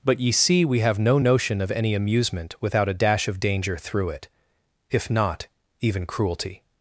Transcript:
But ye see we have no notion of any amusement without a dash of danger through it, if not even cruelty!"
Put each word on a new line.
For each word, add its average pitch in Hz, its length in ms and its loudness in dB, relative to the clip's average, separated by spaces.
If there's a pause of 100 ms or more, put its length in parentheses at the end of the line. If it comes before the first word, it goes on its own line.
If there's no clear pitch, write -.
But 127 160 2
ye 123 120 0
see 180 340 4
we 127 140 2
have 110 180 2
no 117 220 4
notion 123 440 2
of 98 100 -4
any 110 220 0
amusement 101 680 -2
without 104 260 0
a 98 60 -2
dash 107 340 2
of 95 120 -6
danger 98 380 -2
through 95 320 -4
it, - 180 -10 (640)
if - 200 -2
not 104 380 -2 (340)
even 98 240 -2
cruelty!" 90 580 -6 (180)